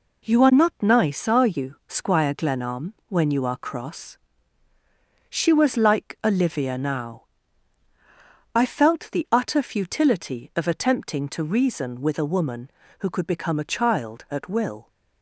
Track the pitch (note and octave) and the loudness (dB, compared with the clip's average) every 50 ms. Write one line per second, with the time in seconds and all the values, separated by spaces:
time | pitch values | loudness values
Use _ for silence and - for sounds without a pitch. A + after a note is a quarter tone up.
0 | _ _ _ _ _ - A3+ A#3 C4 C4 C4 C4+ D#4+ E4+ _ _ G#3 G3+ A#3+ B3 | _ _ _ _ _ 2 4 6 6 8 8 6 6 4 _ _ 2 4 4 4
1 | F#3 C#3+ C#3+ - - A3+ A3+ B3+ C4 A3 E3+ C#3 C3 C3+ C#3 _ _ _ - - | 4 2 -2 -4 -2 2 2 4 4 2 0 -2 -6 -6 -10 _ _ _ -12 -6
2 | - - F#3 D#3+ D#3 C#3+ C#3+ - E3 D3+ C3+ B2+ B2 B2 B2 B2 D3 F#3+ - _ | -2 2 2 2 2 2 0 -2 -2 -2 -2 -2 -4 -6 -6 -6 -8 -10 -10 _
3 | _ _ D3 F3 D#3+ D3+ C#3+ C#3 C3 B2 B2+ - - - - B2 A#2+ C#3+ - - | _ _ -2 0 0 2 0 0 -2 -2 -4 -6 -10 -10 -8 -8 -8 -10 -12 -14
4 | - - - _ _ _ _ _ _ _ _ _ _ _ _ _ _ _ _ _ | -18 -20 -20 _ _ _ _ _ _ _ _ _ _ _ _ _ _ _ _ _
5 | _ _ _ _ _ _ - - - E4 D#4+ D4 D4+ C4 - A#3 A3 G#3+ G#3 - | _ _ _ _ _ _ -8 -2 2 4 4 4 4 2 2 2 4 4 4 2
6 | _ _ - _ - A3 G3+ F#3 F3+ E3 - D3+ C3+ C3 B2+ B2+ C3+ C#3+ C#3 C3 | _ _ -16 _ -2 0 2 2 0 0 0 -2 -4 -4 -4 -4 -4 -4 -4 -4
7 | A#2+ A#2 A#2 A#2 _ _ _ _ _ _ _ _ _ _ _ _ _ _ _ _ | -6 -8 -12 -16 _ _ _ _ _ _ _ _ _ _ _ _ _ _ _ _
8 | _ _ _ _ - - _ _ _ _ _ A#3 B3+ - - - D4 D#4+ E4+ D#4+ | _ _ _ _ -20 -20 _ _ _ _ _ 0 0 0 2 2 4 4 4 0
9 | - - - F#3 - _ - B3 B3 - - D4+ C4 - - G#3 F#3+ - - - | -6 -6 -6 -6 0 _ 0 0 0 0 -2 -2 -2 -2 -4 -4 -4 -4 -2 0
10 | D#4 D4 A3 F3 - - C3 A#2+ A#2+ - _ E3+ D3 E3+ E3 _ - B3+ - D3+ | 2 2 2 0 -2 -8 -10 -10 -10 -6 _ -4 -2 -2 -4 _ 0 0 0 0
11 | - - - C#3 C#3+ C#3+ - - D#3+ D3+ F#3+ A#3+ C4+ C4 - - C#3 B2 B2 B2 | -4 -6 -6 -6 -6 -6 -6 -6 -4 -2 0 0 0 0 -2 -4 -8 -8 -6 -4
12 | C3+ D#3 D3+ - D3+ D3 F3 F#3 E3 C#3 A#2+ A#2+ B2 - _ _ _ _ - _ | -2 -2 -2 -2 -4 -2 0 0 0 -2 -4 -8 -12 -16 _ _ _ _ -12 _
13 | - F#3 - F#3 E3+ - F3+ - - E3+ D#3 D3 D3+ - - - A#3 A#3+ G#3+ D3 | -8 -4 -4 -4 -4 -4 -6 -4 -4 -4 -4 -4 -4 -6 -4 -2 0 0 0 -2
14 | A#2 A2 A2+ A#2+ - _ C#3+ C#3+ - - F#3+ A3+ A3 C#3+ G#2+ A2 - _ _ _ | -4 -8 -14 -16 -12 _ -8 -8 -6 -4 -4 -4 -4 -4 -8 -12 -16 _ _ _
15 | _ _ _ _ | _ _ _ _